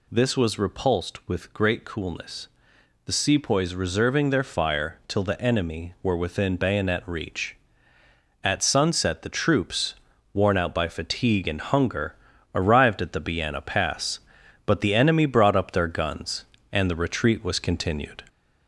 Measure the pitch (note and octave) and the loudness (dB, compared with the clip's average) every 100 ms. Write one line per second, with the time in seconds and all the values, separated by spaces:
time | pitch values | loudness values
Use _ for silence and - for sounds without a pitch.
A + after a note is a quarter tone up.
0 | _ G#2+ B2+ - A#2 G2+ G2 - C#3 G#2 | _ 2 2 2 0 2 -4 0 0 0
1 | - - - F2+ - - G#2+ A2+ - A2 | -2 -14 -6 -6 -6 0 0 0 -6 -6
2 | F#2 E2 - - - _ _ _ _ _ | -6 -8 -12 -14 -16 _ _ _ _ _
3 | - - - D3 D3 G2+ F#2 F2+ F#2 F#2 | -6 -2 2 2 2 0 0 -2 -2 2
4 | A#2+ C#3+ C#3+ C3+ C3+ - D#2+ D2 D#2 - | 2 2 2 0 0 -2 0 0 -4 -8
5 | - G#2+ F#2 - B2 A#2 E2+ D#2+ F2 - | -6 -4 -2 -2 0 0 -2 -8 -12 -6
6 | F#2+ E2+ F2 - F#2+ F2+ F#2 G2+ F#2+ F2+ | -2 -2 -2 -2 -2 0 0 0 0 -2
7 | - E2 D#2 - - - _ _ _ _ | -4 -8 -8 -8 -10 -12 _ _ _ _
8 | _ _ _ _ - - - C#3 D#3+ D#3 | _ _ _ _ -2 0 0 2 2 2
9 | F2+ D#2+ - - - C#3 E2 - - - | -2 -4 -8 -2 2 2 0 -6 -6 -8
10 | _ _ _ G2 G#2 F#2+ E2+ F2 E2+ - | _ _ _ 0 2 2 0 -2 -2 -4
11 | E2+ - B2 G2+ D#2+ D2+ - C#3 B2 D2 | -8 -2 0 0 -2 -6 0 0 0 -2
12 | D#2 - _ _ _ G2+ F#2+ A#2+ B2+ G2 | -8 -10 _ _ _ 0 6 6 6 2
13 | F2 E2 D#2 E2 D#2 C#2 - G#2 E2+ - | -6 -4 -4 -4 -4 -6 -2 0 0 -4
14 | - - _ - - _ - G2 G#2 G#2 | -8 -10 _ -20 -20 _ -2 0 2 4
15 | D3 D#3+ D3+ B2 G2+ G2 - F#2 E2+ E2 | 4 4 2 6 6 4 0 -2 -2 -2
16 | D#2 D#2 - - - _ _ G2+ F#2+ E2 | -4 -6 -8 -10 -12 _ _ -2 0 0
17 | E2+ - A#2 A2 F#2 - - E2+ - D2 | -4 2 2 2 -2 -4 -2 -2 -2 -4
18 | C#2+ - - _ _ _ | -8 -14 -20 _ _ _